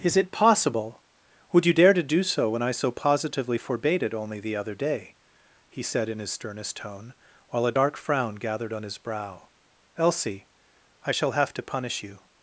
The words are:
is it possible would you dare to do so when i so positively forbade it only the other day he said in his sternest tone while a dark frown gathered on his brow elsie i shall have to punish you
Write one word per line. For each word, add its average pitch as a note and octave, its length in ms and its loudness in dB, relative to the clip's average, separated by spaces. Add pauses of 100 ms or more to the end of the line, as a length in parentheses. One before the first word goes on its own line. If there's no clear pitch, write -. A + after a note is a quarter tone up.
is F3+ 140 4
it G3+ 140 2
possible A#2 720 2 (480)
would F3 160 6
you E3+ 80 4
dare F#3 180 10
to F#3 80 2
do D#3 220 0
so C3 260 0
when A#2 140 0
i B2 80 0
so B2+ 180 0
positively C3+ 680 0
forbade D3 420 -2
it A2+ 140 -4
only G#2+ 240 -8
the G#2+ 160 -4
other G#2 180 -4
day A#2+ 440 -6 (520)
he B2+ 140 -10
said A2+ 260 -2
in A2 80 -6
his G#2+ 140 -8
sternest G#2 440 -10
tone G#2 380 -12 (360)
while A#2+ 180 0
a A#2+ 120 2
dark C#3+ 200 2
frown B2 400 -2
gathered A2 360 -4
on G#2+ 120 -6
his G2+ 120 -10
brow G#2 520 -10 (480)
elsie E3 500 0 (580)
i C#3+ 60 -2
shall C3 220 0
have C#3 220 2
to - 80 -6
punish B2+ 380 -6
you G2+ 200 -14 (220)